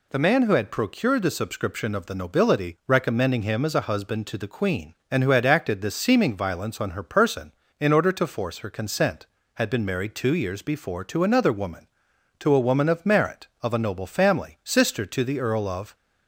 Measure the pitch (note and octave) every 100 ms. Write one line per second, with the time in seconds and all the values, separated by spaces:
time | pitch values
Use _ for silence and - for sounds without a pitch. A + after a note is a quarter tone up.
0 | _ C3+ E3 B3+ A#3 D#3 G#2+ - G#2+ -
1 | A#3 C4+ F#3 - G#2 - A2 - A2 G#2
2 | E2+ F#2+ F2 E3 A#3 B2 F2 - - C3
3 | B2 A#2 C3 B2+ G#2 A2 D#3 D3+ - G#2
4 | G2 A2 G#2 G#2 G2+ - G3+ A#2+ D#2 _
5 | _ C3 C3 C3 B2 C3 - G2 G2+ -
6 | - B3+ F3+ G2 F#2+ F2 G#2+ - G2+ F2+
7 | F2+ G3 A3+ - D2+ _ _ _ D3 D3+
8 | F3+ F#3 E3+ - F2+ - G#2+ - G#2+ -
9 | D3 D2+ - _ _ - A2 B2+ G2 F#2
10 | G#2 - B2+ F3 G2 G2+ - D3+ - F2+
11 | F#2+ E3 F#3+ B3+ F3 G2+ F#2+ E2 _ _
12 | _ _ _ _ D#3 C#3 A#2+ C3+ D3+ E3
13 | G3+ G#3 G#2+ - - _ A#2+ A#2 A2+ F#2
14 | F#2 - G3 D#3 D#2 - - B3+ B3+ -
15 | G2 - B2 C#3 A#2+ A2 G2+ F2+ G#2+ _
16 | _ _